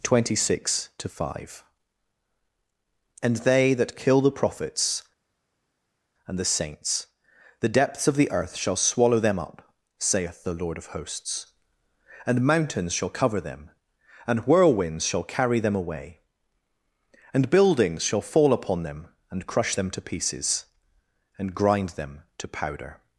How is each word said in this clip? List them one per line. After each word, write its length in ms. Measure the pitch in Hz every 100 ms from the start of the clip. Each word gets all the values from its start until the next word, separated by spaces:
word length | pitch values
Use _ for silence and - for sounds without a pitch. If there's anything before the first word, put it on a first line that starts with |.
Twenty 580 | - 123 113 110 - 90
six 280 | - - - -
to 100 | -
five 560 | - 69 - - - _ _ _ _ _ _ _ _ _ _ _ _ _ _ _ -
And 160 | 120 113
they 360 | 131 131 131
that 200 | 127 113
kill 240 | - - 135
the 120 | 139
prophets, 720 | 139 - - 82 - - - - _ _ _ _ _ _ _ _ _ _ _ -
and 120 | 92
the 60 |
saints, 640 | 92 - 78 73 - - - _ _ _ - _
the 80 | 117
depths 380 | 117 139 - -
of 80 |
the 160 | 139 139
earth 240 | 90 80
shall 220 | - - 92
swallow 420 | - - 120 117
them 200 | 107 92
up, 240 | 76 - _ _ _ _
saith 460 | - 98 87 -
the 80 | 92
Lord 240 | 85 87 80
of 100 | -
Hosts; 680 | 82 73 - - - - _ _ _ _ _ _ -
and 220 | - 123 131
mountains 460 | 160 147 - 87
shall 160 | - 92
cover 320 | - 131 104
them, 300 | 78 67 76 _ _ _ _ - -
and 180 | 120
whirlwinds 600 | 123 175 175 104 85 80
shall 200 | - 90
carry 340 | 87 - 123 117
them 160 | 107
away, 460 | 101 85 76 71 80 _ _ _ _ _ _ _ _ _ _ -
and 180 | 135 127
buildings 520 | 185 196 139 95 82
shall 200 | - 104
fall 300 | - 160 147
upon 300 | 117 - 90
them 260 | 78 73 82 _ _
and 160 | 95
crush 300 | - - 113
them 180 | - 95
to 100 | -
pieces 640 | - 87 - 65 - - - _ _ _ _ _ _ -
and 160 | 98
grind 360 | 90 101 101 95
them 340 | - 71 73 _ -
to 100 | -
powder. 540 | - 76 73 64 - _